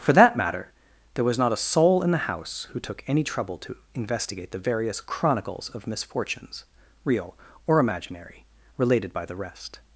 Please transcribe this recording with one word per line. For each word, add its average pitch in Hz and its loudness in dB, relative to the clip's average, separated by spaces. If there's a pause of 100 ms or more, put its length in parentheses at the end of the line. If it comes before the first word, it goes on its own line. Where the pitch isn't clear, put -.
For 147 2
that 233 8
matter, 90 -4 (420)
there 123 0
was 120 2
not 123 4
a - -2
soul 180 4
in 175 2
the - -2
house - -10
who 123 -8
took - -10
any 143 2
trouble 95 -6
to - -12 (200)
investigate 104 -6
the 98 -8
various 113 -2
chronicles - -2
of - -10
misfortunes, - -8 (380)
real 101 -2 (300)
or 160 4
imaginary, 90 -4 (320)
related 120 2
by 87 -6
the 90 -10
rest. - -12 (160)